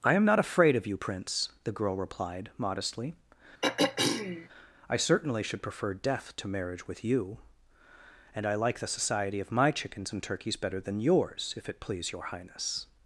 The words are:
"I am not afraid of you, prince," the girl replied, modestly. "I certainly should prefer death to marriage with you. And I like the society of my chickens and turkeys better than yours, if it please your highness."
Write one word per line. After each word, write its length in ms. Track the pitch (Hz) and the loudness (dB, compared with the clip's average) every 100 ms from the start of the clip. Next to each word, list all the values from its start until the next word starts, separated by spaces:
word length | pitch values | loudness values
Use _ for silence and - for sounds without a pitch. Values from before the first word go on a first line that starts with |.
"I 120 | - | 6
am 100 | 185 | 6
not 140 | 214 220 | 8 6
afraid 380 | - - 165 120 | 4 8 8 8
of 100 | 104 | 2
you, 100 | |
prince," 540 | 95 - 95 - - - _ | -4 -4 -6 -4 -4 -6 _
the 80 | - | -8
girl 240 | 98 104 95 | 0 0 0
replied, 560 | 92 - 87 90 107 - | -4 -4 -4 -4 -10 -4
modestly. 600 | 107 98 - - 131 - _ - - - - - 269 - - 233 196 170 170 - - - - | -2 -2 -4 -6 -8 -10 _ -20 -20 -4 -4 2 0 2 0 0 -4 -8 -12 -20 -20 -20 -4
"I 80 | 120 | -2
certainly 440 | - 165 147 113 | 4 4 4 -2
should 200 | 104 107 | -2 -6
prefer 320 | 104 - 104 | -8 -4 -4
death 420 | 95 135 123 - - | -2 -2 -2 -6 -10
to 120 | 101 | -4
marriage 380 | 98 90 90 - | -4 -4 -6 -10
with 160 | 90 | -6
you. 360 | 110 127 95 113 - _ _ _ - - - - - 107 | 0 0 0 -10 -16 _ _ _ -20 -20 -20 -20 -12 -4
And 100 | 104 | 0
I 100 | 107 | 2
like 240 | 117 - | 0 0
the 80 | 110 | -6
society 520 | - - 107 98 101 | -4 0 0 0 -2
of 120 | 92 | 0
my 200 | 113 143 | 4 4
chickens 400 | - - - 92 | 2 -8 -8 -6
and 100 | 101 | -6
turkeys 360 | - 95 110 - | -4 -6 -4 -4
better 240 | 98 95 | -4 -4
than 180 | 98 101 | -4 0
yours, 540 | 123 180 95 - - - | 4 4 2 -4 -8 -8
if 140 | - | -8
it 100 | - | -8
please 320 | - 92 85 | -6 -6 -6
your 140 | 87 - | -8 -8
highness." 640 | 90 90 - - - - _ | -10 -12 -8 -6 -6 -10 _